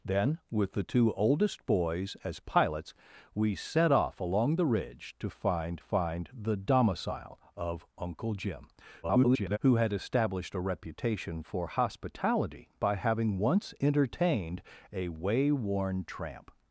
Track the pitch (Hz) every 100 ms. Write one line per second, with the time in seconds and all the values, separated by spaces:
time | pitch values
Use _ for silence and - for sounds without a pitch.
0 | - 95 117 160 _ 107 98 104 95 123
1 | 113 - 107 151 208 - - 98 85 85
2 | 98 - - - - 175 110 78 - -
3 | - - - 107 107 95 - 156 165 131
4 | 71 - 90 98 123 160 160 107 62 60
5 | - - 101 - 104 87 82 85 - 98
6 | 85 85 85 131 107 104 98 131 113 87
7 | - 65 - - - - 85 85 - -
8 | 90 85 113 101 101 67 - _ - -
9 | 95 117 123 127 92 101 135 117 113 98
10 | - 123 110 92 87 95 92 90 85 -
11 | 120 107 - 82 80 95 85 - 104 -
12 | 92 - 214 233 98 73 - _ 101 101
13 | 113 113 113 98 107 185 - - 139 147
14 | 139 - 175 127 82 92 - - - 98
15 | 90 80 92 117 143 143 101 98 95 95
16 | 90 - 80 62 - _ _